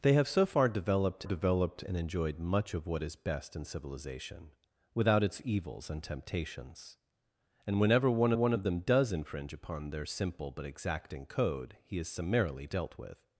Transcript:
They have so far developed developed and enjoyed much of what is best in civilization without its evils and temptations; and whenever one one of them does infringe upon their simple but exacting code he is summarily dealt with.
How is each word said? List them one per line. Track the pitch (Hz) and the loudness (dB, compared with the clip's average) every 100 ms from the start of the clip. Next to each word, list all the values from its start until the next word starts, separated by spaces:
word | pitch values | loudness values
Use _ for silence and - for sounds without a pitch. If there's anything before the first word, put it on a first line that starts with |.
They | 139 | 6
have | 143 139 | 6 6
so | - | 2
far | - 151 127 | 2 4 2
developed | 104 90 98 95 - | 2 2 2 2 -2
developed | - 87 92 92 87 - | -4 0 4 4 2 -2
and | - 90 | -4 -2
enjoyed | 82 90 80 76 | -2 0 -2 -2
much | 85 98 - | 0 0 0
of | 87 80 | -6 -2
what | 80 | -4
is | 76 - | -4 -6
best | - 73 - | -4 -4 -6
in | 80 | -10
civilization | 73 80 71 67 71 65 - - 80 _ _ _ _ | -8 -8 -8 -8 -8 -10 -12 -14 -18 _ _ _ _
without | 117 107 107 | 0 4 6
its | 101 - | 4 0
evils | 127 104 80 52 - | -2 -2 -2 -10 -8
and | 78 | -8
temptations; | - 69 - 92 78 - 62 - - - _ _ _ _ _ _ - | -6 -8 -4 -4 -4 -8 -14 -16 -20 -20 _ _ _ _ _ _ -2
and | 101 | 4
whenever | 107 120 131 | 6 6 6
one | 117 117 | 4 4
one | 117 120 | 4 4
of | 113 | 2
them | 95 87 | 0 0
does | 87 127 123 | 4 4 4
infringe | 87 76 76 71 | -2 -4 -8 -8
upon | 76 - 78 73 | -10 -8 -8 -6
their | 76 | -6
simple | 73 - 92 - 71 | -8 -4 -4 -2 -10
but | 71 71 | -8 -10
exacting | 71 92 78 - 76 67 | -6 -4 -6 -6 -12 -8
code | - 110 67 64 - | -2 -2 -2 -8 -16
he | _ 95 | _ -8
is | 80 | -6
summarily | - 85 117 92 67 71 | -6 0 0 0 -4 -6
dealt | 95 80 - | -6 -6 -10
with. | 50 - _ | -14 -16 _